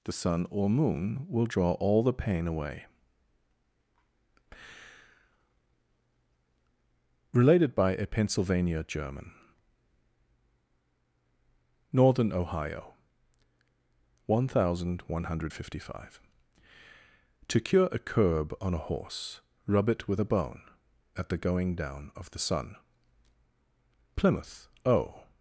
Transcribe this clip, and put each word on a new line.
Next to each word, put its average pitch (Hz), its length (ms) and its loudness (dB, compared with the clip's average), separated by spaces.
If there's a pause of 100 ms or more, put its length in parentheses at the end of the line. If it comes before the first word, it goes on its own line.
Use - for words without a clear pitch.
The - 80 -6
sun 87 380 0
or 101 200 0
moon 113 600 0
will 117 160 0
draw 92 280 2
all 104 280 2
the 123 120 2
pain 90 340 -2
away. 76 400 -6 (4000)
Related 143 420 6
by 95 180 4
a 101 140 -4
Pennsylvania 90 760 0
German. 69 500 -10 (2500)
Northern 127 400 6
Ohio. 80 600 -6 (1300)
One 120 220 2
thousand 87 560 0
one 82 220 -4
hundred 80 280 -6
fifty - 340 -12
five. - 340 -16 (1300)
To 110 120 2
cure 185 300 4
a - 80 -4
curb 80 640 2
on 92 120 -2
a 82 120 -4
horse, - 560 -8 (260)
rub 101 220 2
it - 180 -2
with 101 140 0
a 104 60 0
bone, 85 360 -2 (540)
at 92 140 -6
the 85 80 0
going 90 380 0
down 71 400 -8
of - 140 -12
the - 100 -14
sun. - 360 -4 (1400)
Plymouth, - 520 0 (180)
O. 113 420 0 (140)